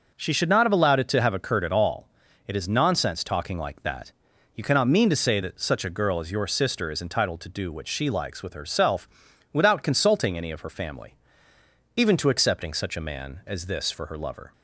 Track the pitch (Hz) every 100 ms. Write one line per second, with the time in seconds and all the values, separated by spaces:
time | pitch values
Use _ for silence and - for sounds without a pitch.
0 | _ _ - 147 165 208 233 196 151 135
1 | 127 131 117 95 - 110 85 95 98 -
2 | - _ _ _ - 101 87 110 165 180
3 | 107 82 - 90 - 90 73 - - 65
4 | - _ _ _ _ - 110 143 123 180
5 | 233 143 - 104 92 - - 131 95 87
6 | 104 85 80 104 101 - 135 - 82 76
7 | 87 - 101 85 87 101 90 76 - -
8 | 147 95 71 - 92 76 73 - 175 95
9 | - _ _ _ _ 143 202 190 - 131
10 | 208 214 104 85 85 78 80 - 82 65
11 | 53 _ _ _ _ _ _ _ _ -
12 | 220 180 143 127 - 92 80 - - 85
13 | 78 69 69 73 - 95 90 82 - -
14 | 80 80 73 64 - _